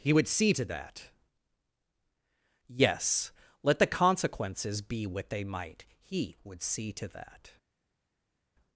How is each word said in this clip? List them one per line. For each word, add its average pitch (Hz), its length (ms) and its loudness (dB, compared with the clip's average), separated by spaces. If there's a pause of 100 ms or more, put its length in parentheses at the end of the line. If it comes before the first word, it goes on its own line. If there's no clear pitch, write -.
He 143 120 2
would 151 160 6
see 214 260 2
to 123 100 0
that! 80 460 -10 (1600)
Yes; - 640 2 (300)
let 147 180 4
the - 60 8
consequences 110 960 0
be 107 260 -4
what 95 220 -6
they 104 160 -4
might, 90 400 -8 (160)
he 175 420 -6
would 92 200 -14
see 107 320 -6
to 104 140 -8
that! - 440 -18 (1200)